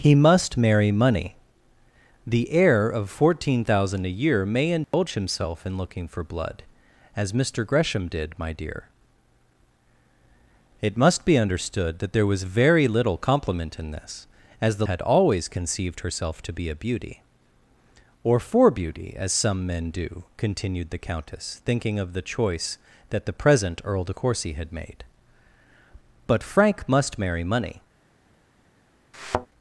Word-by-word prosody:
He 145 -1 +8
must 155 +1 +6
marry 105 -3 +5
money. 115 +2 +2 0.9
The 120 +1 0
heir 155 - +5
of 105 -5 -4
fourteen 150 -5 +2
thousand 100 -3 0
a - - -4
year 100 - +1
may 130 +10 +1
indulge 170 +2 -1
himself 90 -5 -4
in 95 0 -6
looking 90 -1 -8
for - - -8
blood, - - -8 0.5
as 100 +1 -3
Mister 130 -1 0
Gresham 125 - +1
did, 80 -2 -6
my 80 -1 -7
dear" 80 0 -10 1.9
it 105 -2 -2
must 170 +9 +5
be 170 -4 +6
understood 90 - -1
that 100 0 -6
there 110 -2 +4
was 100 -1 0
very 135 - +5
little 115 +2 +1
compliment 100 - -1
in 80 -1 -9
this, 75 - -12 0.4
as 110 -1 +1
the 110 - 0
Had 90 -3 -3
always 165 - +4
conceived 90 -1 -4
herself 85 -2 -5
to - - -9
be 85 -1 -6
a 75 - -6
beauty 115 +7 -6 1.0
"or 120 +1 +4
for 235 - +6
beauty, 85 - -8
as 95 -1 -2
some 95 -5 +1
men 85 -2 -5
do," 85 +1 -8
continued 95 -5 -4
the 90 - -7
countess, 80 -5 -9
thinking 115 -4 -1
of 90 -3 -5
the 95 -1 -6
choice 95 -9 -3 0.3
that - - -4
the - - -4
present 110 - +3
Earl 95 -3 -3
de 95 - -6
Courcy 105 -7 -2
had 80 +1 -10
made; - - -13 1.3
"but - - +3
Frank 205 -5 +3
must 135 -2 +2
marry 85 -4 -2
money. 90 - -3
105 Hz, 150 wpm, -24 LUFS, 90-130 Hz, 1.9 s, He